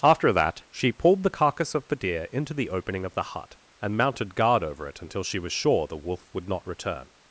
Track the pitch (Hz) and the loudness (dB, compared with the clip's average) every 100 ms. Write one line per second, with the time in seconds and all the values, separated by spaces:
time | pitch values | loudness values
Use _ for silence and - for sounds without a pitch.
0 | 143 160 147 90 80 - - - 127 - | 8 8 6 4 2 -2 -16 -2 0 4
1 | 170 196 185 - 147 - 160 147 - 139 | 4 4 0 2 2 2 -4 -4 -4 -4
2 | 95 85 85 123 151 147 113 92 - 95 | -2 -4 -4 -6 -4 -4 -2 -4 -4 -6
3 | 92 - - 82 - - _ _ 104 107 | -4 -6 -6 -8 -12 -20 _ _ -4 0
4 | 135 - 104 - 117 120 80 73 73 - | 0 0 -6 2 4 4 0 -6 -10 -12
5 | 82 101 92 98 87 - 151 110 76 78 | -10 -8 -6 -6 -6 -2 2 2 0 -6
6 | 80 90 - 95 90 92 - 90 101 73 | -6 -6 -6 -10 -6 -6 -6 -8 -8 -8
7 | 65 _ _ | -12 _ _